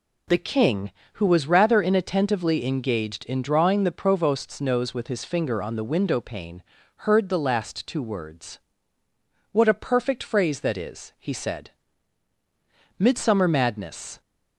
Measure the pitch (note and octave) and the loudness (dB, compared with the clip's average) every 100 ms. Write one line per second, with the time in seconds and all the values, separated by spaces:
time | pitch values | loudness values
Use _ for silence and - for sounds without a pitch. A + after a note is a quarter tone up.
0 | _ _ _ F3 - C#4 F3+ G2+ G2 _ | _ _ _ -2 0 2 4 2 -6 _
1 | _ - G3+ E3+ C#3 F3 G#3 A3 F3 F#3+ | _ -2 2 2 4 4 6 4 4 0
2 | - G3 G3 G3 E3+ D#3+ C3 C3+ B2+ A#2 | 0 -2 0 0 0 0 0 -2 0 0
3 | A2 - - C3 B2+ D3+ F3 G3+ F#3+ - | -2 -6 -6 -4 0 2 2 2 0 0
4 | G3 F#3+ D#3 C#3 - - C#3 B2 B2 B2 | 0 2 2 0 -6 -6 0 0 0 -6
5 | - B2 - F3 D#3 A2 G#2 A2+ A2 E3 | -6 -8 -4 -4 -2 -2 -4 -4 -2 -2
6 | G3 C3 - G#2 E2+ F2 _ _ _ _ | 0 -2 -2 -10 -10 -14 _ _ _ _
7 | - G#3+ F#3+ F3+ C#3+ A#2+ - - - D#3 | 2 2 2 -2 0 0 -2 -14 -8 -6
8 | A2+ G2 D#2 D#2+ - - _ _ _ _ | -4 -6 -8 -14 -20 -20 _ _ _ _
9 | _ _ _ _ _ G#3 A3 G#3 - B3 | _ _ _ _ _ 2 4 2 0 0
10 | B3+ B3+ - G#3+ F3 C#3+ C3 G2+ D#2 - | 0 -4 0 0 2 0 -2 -2 -6 -10
11 | - _ - C3 A2 E2 D2 _ _ _ | -20 _ -8 -6 -4 -6 -10 _ _ _
12 | _ _ _ _ _ _ _ _ _ _ | _ _ _ _ _ _ _ _ _ _
13 | G#3 B3 - G3 F3+ D3 B2 G#2+ E2+ - | 2 2 2 2 4 2 2 -2 -12 -12
14 | - - _ _ _ | -16 -18 _ _ _